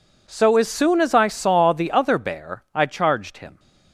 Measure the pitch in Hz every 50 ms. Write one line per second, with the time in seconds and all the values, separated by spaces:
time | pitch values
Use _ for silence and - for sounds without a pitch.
0 | _ _ _ _ _ _ - - 220 220 226 226 226 - - - 285 330 359 339
1 | 330 247 - 233 220 214 - - - 196 185 175 170 165 170 156 170 - - 254
2 | 269 285 240 143 101 95 82 78 76 80 90 - _ _ _ 151 151 143 - -
3 | 180 160 143 113 98 - - - 95 76 - _ _ _ _ _ _ _